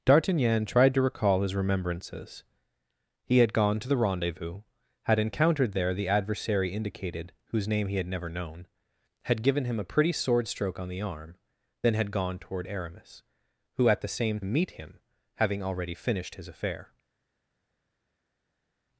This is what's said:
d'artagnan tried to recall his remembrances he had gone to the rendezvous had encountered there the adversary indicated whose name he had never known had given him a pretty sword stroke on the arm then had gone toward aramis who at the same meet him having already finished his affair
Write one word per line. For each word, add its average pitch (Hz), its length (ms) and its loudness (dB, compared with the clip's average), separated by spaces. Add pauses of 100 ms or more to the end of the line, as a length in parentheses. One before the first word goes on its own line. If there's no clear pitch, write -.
d'artagnan 135 600 4
tried 127 300 4
to 135 60 4
recall 101 420 2
his 95 100 -2
remembrances 95 880 -2 (800)
he 127 140 2
had 117 160 6
gone 107 260 2
to 107 80 -8
the 135 100 2
rendezvous 90 640 -2 (420)
had 110 160 4
encountered 131 540 0
there 92 200 0
the 92 140 -2
adversary 98 680 0
indicated 90 600 -6 (120)
whose 104 220 -2
name 107 200 0
he 98 100 -2
had 90 100 0
never 90 200 -4
known 85 400 -8 (560)
had 110 200 -2
given 135 220 2
him 117 140 -2
a 101 60 -4
pretty 151 260 2
sword 120 360 0
stroke 95 320 -4
on 90 100 -6
the 92 120 -6
arm 82 360 -8 (460)
then 117 100 4
had 107 160 -2
gone 92 300 -2
toward 95 260 -8
aramis 90 560 -10 (520)
who 120 160 4
at 107 120 2
the 101 60 -4
same 107 380 -2
meet 131 280 -2
him 82 280 -16 (340)
having 101 260 0
already 90 340 -4
finished 98 420 -4
his 85 100 -12
affair 87 460 -8 (2000)